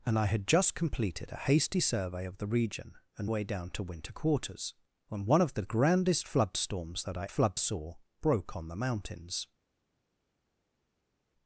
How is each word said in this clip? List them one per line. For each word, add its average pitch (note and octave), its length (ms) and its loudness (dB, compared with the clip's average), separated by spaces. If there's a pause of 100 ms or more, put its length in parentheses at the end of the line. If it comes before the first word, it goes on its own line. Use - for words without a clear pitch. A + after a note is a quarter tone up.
And A2 120 4
I G#2+ 80 4
had G2+ 220 2
just - 260 4
completed - 580 -2
a - 60 -8
hasty D3+ 420 2
survey F#2 460 -2
of F#2 120 -8
the G2+ 100 -4
region, G#2 500 -2 (200)
and G#2+ 140 -2
way G#2+ 200 0
down F#2+ 260 -4
to - 120 -4
winter F2 300 -8
quarters, - 640 -2 (320)
when G2+ 180 -4
one D3+ 180 6
of D#3 120 2
the G#2 100 -2
grandest E3+ 640 2
flood A2+ 300 2
storms F2 460 -4
that F2+ 140 -6
I F#2 140 -4
flood A2+ 300 2
saw E2 400 -4 (260)
broke B2 340 2
on E2 120 -6
the E2 80 -6
mountains. F#2+ 720 -4 (2000)